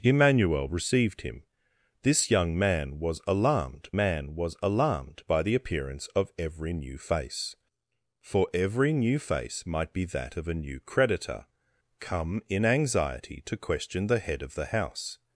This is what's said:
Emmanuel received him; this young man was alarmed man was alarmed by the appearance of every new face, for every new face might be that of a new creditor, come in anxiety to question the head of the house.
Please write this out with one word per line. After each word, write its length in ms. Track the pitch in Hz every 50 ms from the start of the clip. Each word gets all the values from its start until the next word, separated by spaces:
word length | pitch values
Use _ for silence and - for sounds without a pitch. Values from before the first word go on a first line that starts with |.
| -
Emmanuel 640 | 123 135 143 143 143 135 123 101 85 78 69 69 69
received 540 | 85 87 - - - 127 120 101 - -
him; 220 | - 65 55 67 _ _ _ _ _ _ _ _ _ _ _ _
this 280 | - - 156 - - -
young 280 | 113 98 87 85 82 87
man 400 | 98 98 90 78 71 67 71 76
was 220 | 80 82 82 82 - -
alarmed 640 | 92 98 110 139 151 110 69 65 67 71 - - -
man 380 | 98 104 98 85 76 69 69 76
was 220 | 82 85 82 - _ -
alarmed 600 | 98 101 113 147 156 104 69 65 69 71 - -
by 160 | - 82 80
the 120 | 82 104 117
appearance 520 | 127 - - 90 73 67 67 67 69 - -
of 240 | _ 98 98 - _ -
every 340 | 85 78 78 78 80 82
new 260 | 87 82 69 65 65 -
face, 580 | - - 87 80 71 - - - - - - _ _ _ _ _ _ _ _ _ _ _ _ _
for 280 | _ - - 98 92 -
every 400 | - 87 92 98 107 123 139 147
new 260 | 160 143 117 117 135 147
face 460 | - - 80 67 60 60 - - -
might 260 | 87 82 80 82 -
be 120 | _ 92 92
that 320 | 82 - 71 62 65 -
of 100 | 87 78
a 80 | 85 82
new 240 | 82 76 69 67 67
creditor, 680 | _ - - 135 131 120 98 80 - - 58 52 - _ _ _ _ _ _ _ _ _ _ _
come 420 | - - 95 87 82 80 92 110 - _
in 160 | 95 98 110
anxiety 760 | 113 123 143 156 127 - 98 76 69 64 62 - - 67 67 -
to 100 | - -
question 520 | - - - 82 73 - - - 90 98 107
the 100 | 120 110
head 240 | - - 76 71
of 120 | 69 69 -
the 120 | - 73
house. 520 | - - 110 95 60 - - - - - _ _ _ _